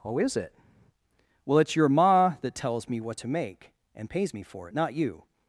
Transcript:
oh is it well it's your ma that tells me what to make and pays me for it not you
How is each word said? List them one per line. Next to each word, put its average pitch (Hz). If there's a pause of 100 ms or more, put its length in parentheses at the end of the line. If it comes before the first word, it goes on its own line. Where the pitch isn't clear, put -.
oh 110
is 247
it 90 (920)
well 143
it's 156
your 156
ma 185
that 123
tells 117
me 120
what 113
to -
make 127 (220)
and 107
pays 185
me 101
for 90
it 90
not 147
you 127 (240)